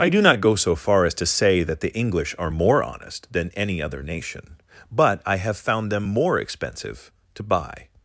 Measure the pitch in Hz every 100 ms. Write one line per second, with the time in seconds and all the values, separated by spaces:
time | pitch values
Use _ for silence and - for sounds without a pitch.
0 | 170 202 196 120 110 107 92 80 - 101
1 | 85 - 85 - 104 90 80 80 87 110
2 | 120 87 - - 87 80 90 139 - -
3 | - - - 90 85 - 101 87 76 69
4 | 71 80 - - 50 - _ - - 113
5 | 151 98 98 95 104 104 - 110 107 104
6 | 101 107 175 104 50 - 69 58 50 53
7 | - _ _ - 104 92 - - - _